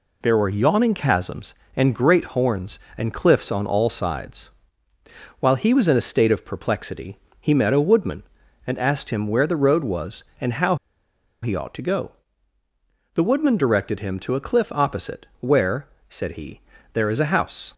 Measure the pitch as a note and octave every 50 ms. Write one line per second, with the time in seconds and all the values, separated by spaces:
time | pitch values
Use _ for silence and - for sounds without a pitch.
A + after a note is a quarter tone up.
0 | _ _ _ _ - A#2 A2+ G#2+ G#2 F#2+ G2 G2+ A2+ D3 G3 G#3+ A#3+ A#3 G3+ -
1 | - C3 G2 F2 F2+ - - - - - - _ _ _ - - C3 C3+ A#2 -
2 | A#2+ D3+ F3+ F3+ - - - B2+ B2+ B2+ G#2+ F#2+ F#2 F#2+ - - - - - -
3 | A#2 A2+ - - - F3 D3 - - - G#2+ G2+ G2+ - - G#2 A2+ A#2 - -
4 | G2+ F2 D#2 B1+ G1+ - - - - - _ _ _ _ _ _ _ _ _ _
5 | _ - - - - - - _ - C3 C3+ B2 - A3 B3+ C#4 G#3 E3+ C3+ A#2+
6 | - - - C3+ A2+ A2 A2 F#2+ _ - G2 F#2 - - G#2+ - - - F#2 C#2
7 | C2+ F2+ G#2 _ _ _ _ _ _ - D3+ C3+ G#2+ G2+ B2+ C#3+ D3 E3+ A3 A3
8 | E3 G#2 D2+ F#2 - _ _ _ _ _ _ _ _ - B2+ - A#2+ C3+ D3 C#3+
9 | - - A#2+ G#2 G#2+ G#2 G#2+ B2 C#3+ D#3+ F3 D3+ C#3 C3+ D3 E3+ D#3 A2+ F2+ E2
10 | D#2 F#2 - - - _ _ _ C3+ B2 A#2 B2+ F3+ F#3+ F3+ - _ _ _ _
11 | _ _ _ _ _ _ _ _ - A#2+ G2 E2 C2 - - - B2+ E3+ G3 F3+
12 | - - _ _ _ _ _ _ _ _ _ _ _ _ _ _ _ _ _ _
13 | _ _ _ - E3 G3+ C4 D4 D#4 C#4+ A#3+ F#3 C#3+ A#2+ A2 G2 G2 - G#2+ F2+
14 | G#2+ G2 F#2+ F#2+ - - B2 C3+ - - - A#3+ G#3 - - D3 C#3+ C#3+ - -
15 | - - - - - _ _ _ - B2 C#3+ C3 F#2+ F#2 G#2 C#3 - _ _ _
16 | _ _ - - G2 D#2+ D2 - D2+ C#2 - - _ _ _ - _ _ _ A2+
17 | A2 G#2 A2 B2 D3+ C#3+ F#3 F3 - - - - - - -